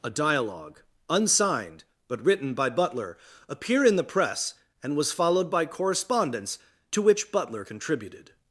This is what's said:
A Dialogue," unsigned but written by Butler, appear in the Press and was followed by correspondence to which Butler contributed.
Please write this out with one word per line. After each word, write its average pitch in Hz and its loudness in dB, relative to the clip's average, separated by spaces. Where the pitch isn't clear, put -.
A 131 -6
Dialogue," 110 -2
unsigned 160 0
but 120 -8
written 139 2
by 131 0
Butler, 123 -2
appear 254 0
in 214 8
the 175 2
Press - -2
and 143 -2
was 147 0
followed 175 2
by 165 0
correspondence 175 -2
to 208 0
which 202 4
Butler 117 -4
contributed. 101 -8